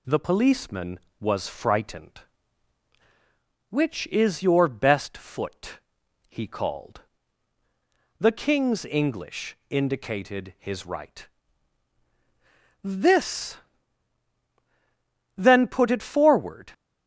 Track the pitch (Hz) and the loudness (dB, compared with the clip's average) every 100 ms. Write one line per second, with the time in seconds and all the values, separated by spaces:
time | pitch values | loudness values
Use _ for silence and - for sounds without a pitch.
0 | - 147 - 185 262 262 - 95 87 90 | 0 -2 0 2 4 2 -4 -8 -8 -10
1 | _ _ 104 101 - - 117 104 104 82 | _ _ -2 -2 -4 -4 0 0 0 -16
2 | 80 - _ _ _ _ _ _ _ _ | -18 -20 _ _ _ _ _ _ _ _
3 | _ _ _ _ _ _ _ 233 320 - | _ _ _ _ _ _ _ -2 -2 -4
4 | - 208 220 165 190 175 170 110 135 143 | -4 0 0 2 2 4 4 2 4 4
5 | - - - - 95 _ - - _ _ | 0 -16 -14 -8 -8 _ -18 -18 _ _
6 | _ _ _ - 110 - 92 71 - - | _ _ _ -8 -8 -4 -6 -6 -16 -20
7 | _ _ _ _ _ _ _ _ _ _ | _ _ _ _ _ _ _ _ _ _
8 | _ _ 214 220 - 294 262 220 - 147 | _ _ 0 0 0 2 2 -2 -2 0
9 | 147 110 76 - - - _ 139 139 127 | 0 -2 -10 -12 -14 -16 _ -2 -2 -4
10 | - 104 95 98 92 _ - 95 87 85 | -4 -8 -6 -10 -10 _ -8 -8 -6 -10
11 | 76 - - _ _ _ _ _ _ _ | -10 -20 -20 _ _ _ _ _ _ _
12 | _ _ _ _ _ _ _ _ 196 190 | _ _ _ _ _ _ _ _ -10 0
13 | 277 370 - - - - _ _ _ _ | 4 4 2 -8 -10 -14 _ _ _ _
14 | _ _ _ _ _ _ _ _ _ _ | _ _ _ _ _ _ _ _ _ _
15 | _ _ _ - 208 254 254 - 233 240 | _ _ _ 2 6 6 4 2 2 0
16 | - 294 302 240 92 95 - - _ _ | -2 4 6 6 0 -14 -20 -20 _ _